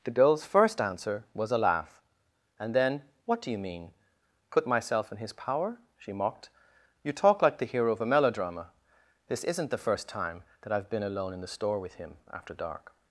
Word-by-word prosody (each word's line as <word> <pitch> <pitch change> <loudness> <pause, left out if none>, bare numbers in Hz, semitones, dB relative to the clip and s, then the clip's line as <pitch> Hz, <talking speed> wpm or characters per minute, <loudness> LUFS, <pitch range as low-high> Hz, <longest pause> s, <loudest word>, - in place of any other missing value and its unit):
The 125 - -5
girl's 150 +6 +6
first 220 +3 +5
answer 105 +2 -3
was 110 +2 -3
a 120 - +3
laugh, 110 - +1 0.6
and 110 +2 -5
then, 130 +2 +3 0.2
"What 235 0 +1
do 180 - -6
you 110 - -4
mean, 85 -3 -9 0.6
'put - - +3
myself 115 -2 0
in 100 - -11
his 110 -3 -8
power'?" 180 - -3 0.2
she 105 - -13
mocked. 100 0 -4 0.5
"You 145 - -3
talk 200 +1 +6
like 150 - +6
the - - -3
hero 120 -2 +2
of 110 - -3
a - - 0
melodrama. 90 - +2 0.6
This - - -4
isn't - - -2
the - - -4
first - - 0
time 85 +1 -5 0.2
that 105 - -4
I've 100 -1 -2
been 110 -1 -2
alone 100 -2 -4
in 90 - -11
the 90 0 -8
store 105 0 -1
with 90 -2 -11
him - - -14 0.2
after - - -11
dark. - - -9
110 Hz, 200 wpm, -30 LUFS, 100-135 Hz, 0.6 s, girl's